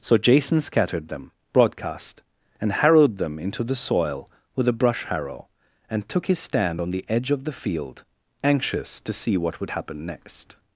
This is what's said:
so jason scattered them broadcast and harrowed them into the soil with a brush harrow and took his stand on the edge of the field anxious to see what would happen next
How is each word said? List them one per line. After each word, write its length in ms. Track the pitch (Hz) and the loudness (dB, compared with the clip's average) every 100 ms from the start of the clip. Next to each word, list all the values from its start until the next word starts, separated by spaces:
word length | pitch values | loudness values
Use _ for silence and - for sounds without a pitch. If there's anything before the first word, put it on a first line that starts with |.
so 160 | - 110 | 4 4
jason 440 | 120 139 - 156 | 6 4 4 0
scattered 460 | - 117 95 85 80 | 2 0 0 -4 -6
them 240 | 71 67 _ _ | -10 -10 _ _
broadcast 680 | 131 117 - 90 80 - - _ _ _ _ | 4 4 0 -10 -8 -12 -16 _ _ _ _
and 120 | 107 | -4
harrowed 460 | 104 151 160 143 98 | 2 6 6 6 2
them 200 | 82 76 | -6 -4
into 260 | 90 110 | -6 -4
the 120 | 120 | -4
soil 540 | 131 - 95 80 69 - _ _ | -4 0 0 0 -4 -10 _ _
with 120 | - 123 | 0 0
a 60 | |
brush 320 | 117 123 117 | 2 2 0
harrow 420 | - 82 71 64 - _ _ _ _ | -4 -4 -4 -10 -16 _ _ _ _
and 180 | 107 - | -4 -2
took 200 | 185 - | -4 0
his 120 | 180 | -2
stand 420 | - 127 92 82 | 0 0 0 0
on 100 | 87 | -2
the 140 | 92 - | -2 0
edge 240 | 113 127 | -2 0
of 120 | 139 | -2
the 80 | 139 | -4
field 520 | 135 110 82 69 - _ _ _ _ | -6 -4 -2 -4 -12 _ _ _ _
anxious 560 | 143 139 - 82 - - | 2 2 0 -4 -4 -8
to 100 | - | -4
see 240 | - - 92 | -2 0 0
what 240 | 85 - | 0 -4
would 120 | 95 | -6
happen 360 | 80 78 76 | -6 -6 -8
next 520 | 82 82 - - - - _ | -8 -10 -12 -12 -12 -18 _